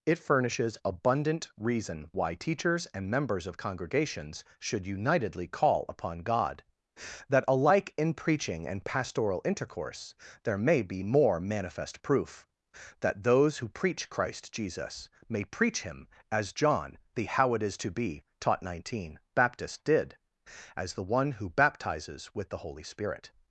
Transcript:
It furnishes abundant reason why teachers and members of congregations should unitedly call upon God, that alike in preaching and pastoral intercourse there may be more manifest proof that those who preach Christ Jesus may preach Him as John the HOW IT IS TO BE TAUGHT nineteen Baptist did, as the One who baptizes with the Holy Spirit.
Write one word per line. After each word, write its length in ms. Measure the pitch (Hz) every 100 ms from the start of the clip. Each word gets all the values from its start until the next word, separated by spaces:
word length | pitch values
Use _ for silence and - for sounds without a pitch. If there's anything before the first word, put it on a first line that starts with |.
It 140 | - 165
furnishes 600 | - 139 123 - 113 -
abundant 680 | 98 92 127 139 151 160 - -
reason 500 | 110 117 98 80 73
why 220 | 92 85
teachers 540 | 87 - 160 175 170 175
and 240 | 98 95
members 340 | 127 139 98
of 160 | 87 85
congregations 800 | 107 90 87 135 151 - 76 78 - _
should 300 | - 107 92
unitedly 580 | 95 117 175 104 90
call 400 | 87 - 151 87 -
upon 360 | - 92 85
God, 400 | 85 117 80 71 _ _ _ - - - -
that 160 | 135 127
alike 460 | 135 147 196 196 -
in 160 | 160
preaching 500 | 156 - 151 - 82
and 180 | 73 98
pastoral 600 | - 135 123 - 107 90
intercourse 720 | 165 202 120 - 69 - - - - -
there 140 | 117 101
may 240 | 123 160
be 220 | 92 95
more 360 | 98 139 127 85
manifest 600 | 95 107 92 - 76 -
proof 460 | - 135 - - _ _ _ - - -
that 200 | 98 101
those 380 | 120 127 151 147
who 100 | 113
preach 400 | - 190 156 -
Christ 420 | - 85 - -
Jesus 560 | - 101 82 60 - - _ -
may 140 | 107
preach 400 | - - 226 -
Him 240 | 90 67 - - _
as 200 | 107 101
John 460 | - 151 120 69 - _
the 120 | -
HOW 280 | 101 - 131
IT 80 | 113
IS 160 | 104 -
TO 140 | 107
BE 320 | 95 117 76 _ _
TAUGHT 240 | 131 98
nineteen 560 | 92 87 - 117 82 80 _
Baptist 480 | - 123 - - -
did, 340 | - 156 67 - _ _ - - -
as 200 | - 92
the 80 | -
One 300 | 95 123 143
who 180 | 107 101
baptizes 800 | 104 143 - 98 80 80 69 -
with 160 | 104 95
the 160 | 92
Holy 180 | 87 73
Spirit. 480 | - - 104 71 - _ _